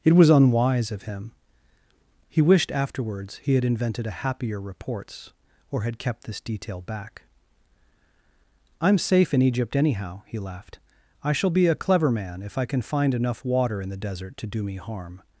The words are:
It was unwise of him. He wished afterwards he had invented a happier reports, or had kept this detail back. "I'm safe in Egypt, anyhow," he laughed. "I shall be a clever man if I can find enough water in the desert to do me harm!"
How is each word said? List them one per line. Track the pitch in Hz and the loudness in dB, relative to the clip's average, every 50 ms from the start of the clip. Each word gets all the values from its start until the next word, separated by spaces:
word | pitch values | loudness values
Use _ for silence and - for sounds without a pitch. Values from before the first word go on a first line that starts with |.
| _ | _
It | 160 165 | 6 8
was | 180 170 151 | 8 8 8
unwise | 156 139 139 131 117 117 123 131 131 123 113 - | 8 6 6 6 4 2 0 0 0 -2 -2 -4
of | 107 98 - | -6 -10 -8
him. | 110 101 98 104 110 _ _ _ _ _ _ _ _ _ _ _ _ _ _ _ _ _ _ _ | -10 -10 -10 -10 -14 _ _ _ _ _ _ _ _ _ _ _ _ _ _ _ _ _ _ _
He | _ - 160 | _ 0 2
wished | 151 156 190 175 - - | 6 6 6 4 4 -2
afterwards | 135 139 139 - - - 117 110 101 98 98 98 - - - | -2 -4 -4 -4 -4 -6 -6 -6 -6 -8 -10 -12 -14 -8 -2
he | 139 135 | 0 2
had | 127 120 | 2 2
invented | 123 120 107 120 117 107 - 110 | 0 0 0 -2 -4 -4 -4 -6
a | - | -8
happier | 90 - - 135 127 _ 127 110 104 101 | -8 -6 -6 -6 -4 _ -6 -6 -6 -6
reports, | 98 98 92 _ - - 120 101 - - - - - - _ _ _ _ _ _ _ _ | -8 -12 -14 _ -8 -8 -8 -8 -8 -12 -16 -18 -18 -20 _ _ _ _ _ _ _ _
or | - 120 104 | -6 -4 -4
had | 117 113 _ | -4 -6 _
kept | - 127 117 _ - | -6 -6 -6 _ -10
this | - 107 - | -12 -12 -10
detail | _ - 110 101 - - 95 90 | _ -8 -8 -8 -6 -10 -10 -10
back. | 90 - 110 104 95 - _ - _ _ _ _ _ _ _ _ _ _ _ _ _ _ _ _ _ _ _ _ _ _ _ _ _ _ _ _ _ _ _ _ | -8 -10 -10 -10 -10 -14 _ -20 _ _ _ _ _ _ _ _ _ _ _ _ _ _ _ _ _ _ _ _ _ _ _ _ _ _ _ _ _ _ _ _
"I'm | 160 185 208 | 2 4 4
safe | 185 - - 196 185 185 - - | 4 4 4 4 4 4 4 4
in | 127 | 4
Egypt, | 131 131 117 123 120 113 - | 4 4 2 0 -2 0 0
anyhow," | 139 147 156 120 95 101 87 90 101 _ | 2 2 2 0 -2 -4 -8 -10 -14 _
he | _ - 110 | _ -10 -8
laughed. | 98 95 90 92 - - - _ _ _ _ _ _ _ _ _ - | -8 -8 -10 -12 -14 -18 -20 _ _ _ _ _ _ _ _ _ -4
"I | 143 147 | -2 -2
shall | - - 185 | 0 0 2
be | 165 185 180 | 4 4 4
a | 170 156 | 4 2
clever | - - - 190 175 160 139 | 0 2 2 2 4 4 2
man | 120 107 98 90 87 90 | 0 0 -4 -6 -8 -8
if | 101 104 - | -10 -6 -4
I | 135 127 | -4 -4
can | - - 127 | -2 -2 -4
find | - - - 143 143 139 127 | -2 -2 -2 0 0 0 2
enough | 120 120 123 117 - - | 0 0 -2 -2 -4 -4
water | 127 123 127 127 120 107 98 | -2 0 0 0 0 -2 -4
in | 95 95 | -6 -6
the | 98 | -6
desert | 95 104 101 95 90 95 95 - | -6 -6 -6 -6 -6 -8 -12 -10
to | - - | -10 -10
do | 104 101 110 104 | -6 -4 -4 -4
me | 101 95 | -4 -6
harm!" | 95 - - 113 95 90 87 90 92 _ _ _ _ | -8 -8 -10 -10 -10 -10 -12 -14 -16 _ _ _ _